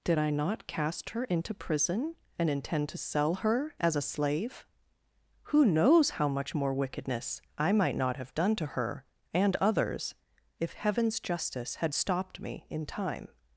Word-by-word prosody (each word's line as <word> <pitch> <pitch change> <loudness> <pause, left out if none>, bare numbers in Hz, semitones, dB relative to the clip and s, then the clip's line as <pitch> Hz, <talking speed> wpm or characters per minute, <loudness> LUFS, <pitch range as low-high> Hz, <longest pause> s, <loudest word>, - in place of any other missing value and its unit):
Did 170 -2 +3
I 150 0 +2
not 150 +9 -1
cast 155 +2 -3
her 235 +3 -2
into 175 -1 -1
prison, 195 - 0 0.2
and 170 -2 +3
intend 150 +1 -1
to - - -8
sell 150 +3 +1
her 240 +9 0
as 170 -2 +3
a 145 - +1
slave? 150 - -2 0.8
Who 300 0 +5
knows 270 - +7
how 150 - +1
much 140 +1 -3
more 140 -2 +1
wickedness 135 -2 -3 0.2
I 155 +6 +3
might 205 -2 +3
not 130 -1 0
have 130 0 -9
done 190 +7 +2
to 165 - -2
her 135 +1 -4 0.3
and 190 +2 +3
others, 215 +3 +1 0.4
if 165 - -2
Heaven's 220 +2 +1
justice 155 -8 -3
had 160 -3 -1
stopped 185 +2 0
me - - -8
in 155 -2 -5
time?" 190 -7 -4
165 Hz, 170 wpm, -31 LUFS, 145-210 Hz, 0.8 s, knows